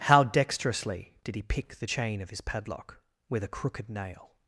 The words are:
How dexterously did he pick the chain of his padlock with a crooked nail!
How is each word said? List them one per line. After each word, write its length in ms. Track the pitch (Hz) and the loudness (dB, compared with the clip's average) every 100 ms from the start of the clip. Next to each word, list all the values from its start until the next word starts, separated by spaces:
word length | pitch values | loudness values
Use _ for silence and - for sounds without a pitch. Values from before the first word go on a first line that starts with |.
How 180 | - 143 | 10 8
dexterously 960 | 131 147 135 - 131 - 110 90 - _ | 8 4 2 0 -2 -2 -4 -6 -10 _
did 120 | - | -6
he 80 | 107 | -6
pick 320 | 104 - - | -2 -4 -4
the 100 | - | -10
chain 380 | - - 113 104 | -6 -2 -2 -4
of 100 | 92 | -6
his 100 | - | -8
padlock 600 | - 110 107 82 - - _ _ _ | -6 -6 -6 -10 -12 -20 _ _ _
with 140 | 117 | -4
a 60 | 101 | -4
crooked 400 | - 139 - 107 | -4 -4 -4 -8
nail! 420 | 104 95 87 - _ | -6 -8 -10 -20 _